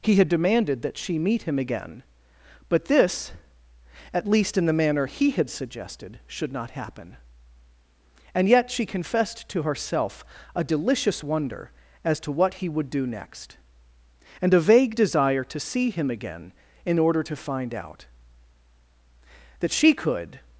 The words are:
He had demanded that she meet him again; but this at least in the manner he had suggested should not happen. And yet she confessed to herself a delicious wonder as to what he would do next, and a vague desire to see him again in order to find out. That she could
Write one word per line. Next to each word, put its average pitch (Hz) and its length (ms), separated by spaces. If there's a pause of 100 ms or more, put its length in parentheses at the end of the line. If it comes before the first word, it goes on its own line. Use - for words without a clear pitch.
He 214 140
had 185 120
demanded 165 540
that - 160
she 165 220
meet 208 240
him 143 160
again; 110 440 (680)
but 165 160
this 262 460 (800)
at 180 140
least 208 300
in 180 80
the 160 80
manner 151 320
he 285 260
had 147 180
suggested 113 760
should - 240
not 120 200
happen. 107 440 (1160)
And 185 160
yet 240 200
she - 160
confessed 196 640
to 160 140
herself 143 600 (280)
a 170 120
delicious 180 580
wonder 151 500 (320)
as 156 180
to 147 100
what 175 240
he 180 140
would 151 200
do 135 160
next, - 520 (840)
and 180 120
a 180 80
vague 220 340
desire 139 500
to - 140
see 247 320
him 151 180
again 92 440 (320)
in 170 120
order 160 260
to 151 120
find 131 400
out. 82 300 (1500)
That 170 120
she 302 220
could 95 460 (200)